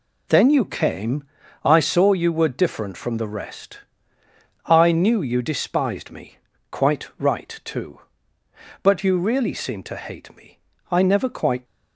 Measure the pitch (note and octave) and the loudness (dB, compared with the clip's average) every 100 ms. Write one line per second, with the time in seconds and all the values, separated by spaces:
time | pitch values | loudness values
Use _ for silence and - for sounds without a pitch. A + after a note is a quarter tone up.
0 | _ _ _ D#3+ B3+ D4 C3 - D3 F2 | _ _ _ 4 6 4 0 -2 -2 -2
1 | A2 D3 - _ - _ - D#3+ - F3+ | -4 -4 -8 _ -20 _ 2 2 2 2
2 | G3 F#3+ E3+ D#3+ D#3+ C3 F#3 - G2+ F#2 | 2 2 0 2 0 2 -2 -2 -8 -6
3 | B2 A#2 G#2+ G#2 E2 - - - _ _ | -6 -4 -4 -6 -10 -14 -18 -20 _ _
4 | _ _ _ _ _ _ - E3 E3+ E3 | _ _ _ _ _ _ 2 4 4 4
5 | G3 A#3 C3+ B2 B2 D3 - D3+ C3 F#2 | 2 0 0 -2 -2 -6 -4 -2 -2 -6
6 | - D#2+ D#2 _ _ _ _ - D#3 D3+ | -10 -16 -16 _ _ _ _ 0 0 0
7 | - _ C#3 A2 - - - B2+ D#2+ C#2+ | -8 _ -2 -2 -8 -16 -10 -8 -8 -14
8 | _ _ _ _ _ _ - - G3 G3 | _ _ _ _ _ _ -20 0 0 2
9 | F#3+ F3+ F#3+ C4 A#3+ - - G2+ - G2 | 0 0 0 0 -2 -4 -8 -8 -8 -12
10 | - F2+ - - - _ _ _ _ F3 | -10 -14 -16 -20 -20 _ _ _ _ 2
11 | F#3 G3 B3 - D3+ B2 _ _ _ | 4 2 0 -2 -2 -2 _ _ _